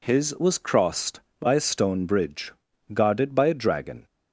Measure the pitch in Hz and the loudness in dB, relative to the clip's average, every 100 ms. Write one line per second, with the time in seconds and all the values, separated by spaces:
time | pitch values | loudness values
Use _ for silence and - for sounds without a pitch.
0 | - 131 147 143 175 - - 117 90 - | 2 0 0 -2 -2 -2 0 2 2 -2
1 | - - _ _ 117 147 - - 98 95 | -8 -10 _ _ 0 2 0 0 0 0
2 | 90 101 80 73 - - _ _ _ 107 | 0 0 0 -6 -16 -18 _ _ _ 0
3 | 107 104 139 135 147 151 110 76 71 58 | 2 2 0 2 2 2 0 -2 -6 -14
4 | - _ _ | -18 _ _